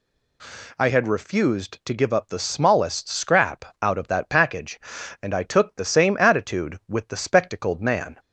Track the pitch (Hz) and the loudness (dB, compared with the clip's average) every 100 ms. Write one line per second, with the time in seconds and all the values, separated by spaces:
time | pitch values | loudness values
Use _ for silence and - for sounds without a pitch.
0 | _ _ _ _ - - - - 127 127 | _ _ _ _ -20 -20 -18 -2 2 2
1 | 113 104 - 208 175 104 95 - - 117 | 2 -2 -2 0 2 0 -6 -12 -8 -2
2 | 127 110 - 90 - - 165 196 87 - | 0 0 -2 -8 -6 0 4 4 0 -4
3 | - - - 180 98 73 - _ 104 92 | -8 -8 2 2 2 -4 -18 _ -2 -2
4 | 90 92 - 151 165 90 78 - - - | -2 -4 2 2 2 -2 -12 -16 -16 -16
5 | - - 98 98 92 190 - - 156 156 | -16 -12 -4 -4 2 2 2 -4 0 2
6 | 185 202 208 170 - 98 76 78 - 110 | 2 4 4 2 -2 -6 -6 -10 -6 -6
7 | - 101 - 185 - - 95 85 117 107 | -6 -10 2 2 2 -6 -4 -2 -2 -2
8 | - 80 _ | -6 -16 _